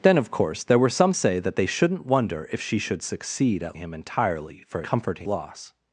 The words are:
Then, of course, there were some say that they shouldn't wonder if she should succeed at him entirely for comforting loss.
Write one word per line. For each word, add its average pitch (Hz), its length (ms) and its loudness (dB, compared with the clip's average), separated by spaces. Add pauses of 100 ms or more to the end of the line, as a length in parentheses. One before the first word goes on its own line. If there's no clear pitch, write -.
Then, 190 160 8
of 123 140 2
course, - 320 0
there 120 160 6
were 127 100 6
some 185 240 4
say 92 280 0
that 90 160 -4
they 95 100 2
shouldn't 170 400 0
wonder 104 460 -2
if - 80 -6
she - 180 -4
should 92 240 -4
succeed - 640 -4
at 80 140 -12
him 82 180 -12
entirely 80 720 -4
for 85 160 -6
comforting 90 460 -4
loss. 90 480 -8 (200)